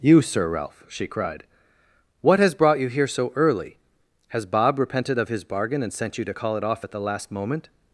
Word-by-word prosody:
"You, 155 +2 +10
Sir 80 - -1
Ralph?" 85 - -6
she - - -6
cried. - - -6 0.8
"What 195 - +7
has 195 -5 +6
brought 155 -1 +5
you 130 - 0
here 140 +2 +1
so 125 +1 -3
early? 155 +2 +1 0.5
Has 115 -3 -4
Bob 110 +8 +3
repented 130 0 -1
of 115 - +1
his 110 -5 -5
bargain 115 +8 -3
and 100 - -5
sent 115 -1 -6
you 115 - -2
to 100 -1 -6
call 110 0 -4
it 105 - -4
off 115 +1 -2
at - - -11
the 105 - -8
last 100 0 -5
moment?" 130 +12 -5
120 Hz, 220 wpm, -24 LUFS, 105-140 Hz, 0.8 s, You